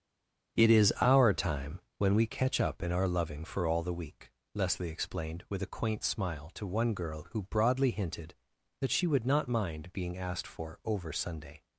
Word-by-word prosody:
"It 115 0 +8
is 110 -3 +8
our 125 -5 +7
time 75 0 -3 0.2
when 100 0 +3
we 115 +2 +5
catch 130 +2 -1
up - - -1
in 90 -1 -2
our 90 +2 +1
loving 80 -3 -2
for 85 +1 -2
all 85 +1 +1
the 90 +1 -3
week," 85 -4 -10 0.2
Leslie 90 -3 0
explained 80 +1 -5
with 100 -1 -4
a 95 - -5
quaint 110 -2 -2
smile 80 -7 -2
to 105 - -6
one 110 +4 0
girl 80 -4 -6
who 110 - -3
broadly 120 +6 +2
hinted 85 -7 -5 0.4
that 135 - -1
she 180 - +3
would 140 -8 +2
not 140 0 +2
mind 90 -7 -2
being 90 -1 -4
asked 90 -1 -4
for 80 0 -9
over 100 -7 -2
Sunday. 75 -3 -5
90 Hz, 190 wpm, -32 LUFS, 80-110 Hz, 0.4 s, It